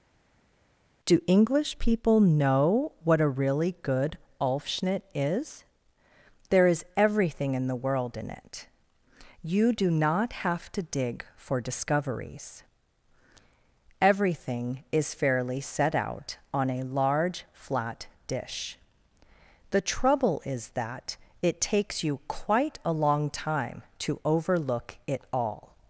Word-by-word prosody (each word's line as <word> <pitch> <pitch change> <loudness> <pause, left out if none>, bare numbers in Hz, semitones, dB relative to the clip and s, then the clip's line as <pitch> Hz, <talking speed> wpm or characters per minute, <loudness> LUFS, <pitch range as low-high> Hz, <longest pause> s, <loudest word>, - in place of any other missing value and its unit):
Do 170 -2 +6
English 250 - +4
people 230 -1 +4
know 155 - +4
what 165 -1 +4
a 155 - +5
really 140 +6 0
good 135 +3 -1 0.2
Aufschnitt 145 +8 -1
is? 170 - -3 0.8
There 185 -2 +7
is 170 -2 +1
everything 190 -10 +2
in 130 0 -2
the 125 -2 -3
world 125 -4 -2
in 110 - -8
it. - - -13 0.8
You 210 +8 +3
do 195 -5 +1
not 160 +9 +2
have 175 -1 -2
to 200 - -3
dig 130 -7 -4
for 130 - -3
discoveries; 130 +1 -4 1.3
everything 145 -10 +2
is 155 -2 +1
fairly 130 -2 0
set - - 0
out - - -3 0.2
on 135 -1 +1
a 130 0 -4
large 145 +6 0
flat - - -5 0.2
dish; - - -6 0.9
the 195 0 +3
trouble 255 - +2
is 130 -4 -6
that 125 0 -6 0.2
it 170 -2 0
takes 205 -4 +1
you 145 -4 -2
quite 255 +8 0
a 165 - +1
long 150 -1 +2
time 150 -6 -4 0.2
to 150 - -3
overlook 155 -5 0
it - - -3
all. - - -3
155 Hz, 120 wpm, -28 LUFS, 135-190 Hz, 1.3 s, There